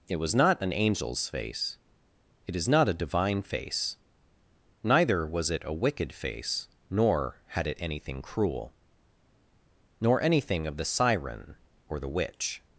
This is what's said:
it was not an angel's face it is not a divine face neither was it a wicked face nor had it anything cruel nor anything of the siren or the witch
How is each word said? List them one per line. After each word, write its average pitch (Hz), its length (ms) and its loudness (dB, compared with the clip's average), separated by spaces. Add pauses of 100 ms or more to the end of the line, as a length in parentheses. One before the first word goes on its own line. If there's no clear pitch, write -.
it 92 100 -2
was 82 180 -2
not 156 260 4
an 92 120 0
angel's 95 540 0
face - 500 -6 (680)
it 87 100 -6
is 87 120 -2
not 143 220 6
a 92 40 2
divine 90 480 0
face - 560 -6 (840)
neither 117 420 4
was 80 240 -2
it 82 160 -2
a 76 80 -4
wicked 85 400 -2
face - 540 -6 (220)
nor 92 580 2
had 80 200 -2
it 76 140 -4
anything 73 400 -6
cruel 65 540 -2 (1300)
nor 120 200 6
anything 113 460 2
of 73 100 -4
the 78 80 -4
siren 69 720 0 (300)
or 76 120 -6
the 67 100 -6
witch - 540 -4 (160)